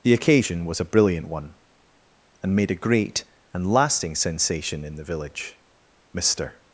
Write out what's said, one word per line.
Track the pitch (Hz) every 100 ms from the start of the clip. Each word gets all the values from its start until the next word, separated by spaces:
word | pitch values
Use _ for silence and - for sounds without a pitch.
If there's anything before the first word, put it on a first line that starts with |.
The | 123
occasion | 120 - 143 - 85
was | 85 82
a |
brilliant | - 110 101 85 78
one, | 78 73 - _ _ _ _ _ _ _ _
and | 95 98
made | 101
a | 90
great | 113 117 104 - - _ _
and | 90 92
lasting | 120 147 - 85
sensation | 76 90 80 - 82 - 76
in | 76
the | 76
village. | 76 82 73 - - - _ _ _ _ _
Mister. | 92 - - 76 - _